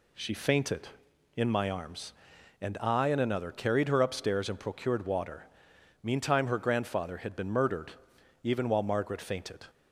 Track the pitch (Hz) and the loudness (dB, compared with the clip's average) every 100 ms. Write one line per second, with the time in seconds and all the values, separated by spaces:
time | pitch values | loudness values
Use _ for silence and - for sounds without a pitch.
0 | _ - - 104 - 143 135 85 - - | _ -12 -6 0 4 4 2 -4 -6 -20
1 | _ _ _ - 117 107 98 92 80 87 | _ _ _ -2 2 2 2 -2 -6 -12
2 | - - - - - _ 101 101 113 117 | -14 -16 -20 -20 -20 _ -6 -2 2 2
3 | 139 143 120 98 87 - 113 120 143 139 | 2 2 2 0 -4 -2 2 2 4 4
4 | 127 - 107 98 98 95 - - 127 120 | 4 2 0 0 0 -4 -6 -4 -2 0
5 | 92 92 85 76 - - - - - _ | 0 -2 -2 -10 -16 -20 -20 -20 -20 _
6 | 110 135 151 139 127 120 120 120 117 101 | -2 -2 2 2 2 0 2 0 0 -4
7 | 87 90 101 95 95 113 135 85 78 - | -4 -6 -8 -6 0 2 2 0 -6 -16
8 | - _ _ _ 117 123 123 107 101 104 | -20 _ _ _ -2 0 2 2 2 0
9 | 98 101 - 95 - 85 - _ _ | 0 -6 -6 -6 -6 -16 -18 _ _